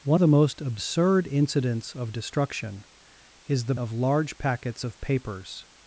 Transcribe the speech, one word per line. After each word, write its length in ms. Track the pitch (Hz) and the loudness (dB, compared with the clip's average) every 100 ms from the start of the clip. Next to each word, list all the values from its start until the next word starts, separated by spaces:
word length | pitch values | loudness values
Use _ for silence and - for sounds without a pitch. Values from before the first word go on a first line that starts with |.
One 160 | 139 165 | 2 4
the 100 | 170 | 8
most 320 | 147 151 - | 8 6 2
absurd 640 | 139 107 - - 180 190 170 | -6 -6 -4 2 4 4 2
incidents 680 | 143 143 147 123 113 - 127 | 0 2 2 0 -2 -6 -8
of 160 | 117 | -6
destruction 720 | 113 - - 139 - 107 98 - _ - - - - - | -6 -4 -2 -2 -4 -10 -12 -16 _ -20 -20 -20 -20 -4
is 180 | 135 | -2
the 100 | 117 123 | -2 -4
of 160 | 117 | -4
large 440 | 113 127 147 151 - | -2 0 0 -2 -4
packets 460 | 139 123 123 - | -4 -2 -6 -6
of 180 | 123 - | -10 -8
papers. 680 | - 135 - 95 95 - - _ | -2 -2 -2 -10 -12 -16 -18 _